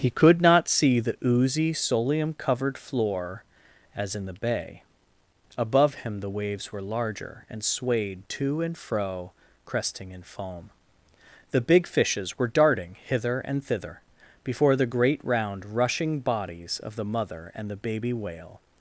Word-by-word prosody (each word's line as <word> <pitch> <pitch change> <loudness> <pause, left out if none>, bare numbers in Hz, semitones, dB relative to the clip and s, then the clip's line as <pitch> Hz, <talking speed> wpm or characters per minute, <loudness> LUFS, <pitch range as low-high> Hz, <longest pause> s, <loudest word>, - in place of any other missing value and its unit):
He 125 - +3
could 165 +7 +7
not 170 -1 +8
see 130 -5 +5
the 115 - -2
oozy, 130 +6 +3
solium 155 +3 0
covered 135 0 -1
floor, 95 -7 -4 0.5
as 100 0 -4
in 100 -2 -6
the 95 - -9
bay. 115 +6 -4 0.8
Above 135 +5 +4
him 105 -7 -8
the 100 - -6
waves 105 +2 -5
were 105 -3 -8
larger, 110 0 -6
and 110 -1 -8
swayed 110 -8 -1
to 140 +3 -2
and 165 0 -3
fro, 95 -4 -5 0.3
cresting 95 -1 -4
in 90 -1 -15
foam. 90 -2 -12 0.8
The - - +3
big 170 +9 +5
fishes 95 - 0
were 125 - +2
darting 120 - +3
hither 125 0 -1
and 140 +1 -3
thither 135 - -6 0.4
before 135 +2 +3
the 135 -1 +2
great 125 +4 +2
round, 105 -6 -2
rushing 125 +8 0
bodies 95 -9 -3
of 110 - -11
the 110 - -5
mother 105 -6 -5
and 105 -1 -8
the 100 - -8
baby 110 +3 -4
whale. 85 -8 -9
115 Hz, 155 wpm, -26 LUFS, 100-135 Hz, 0.8 s, not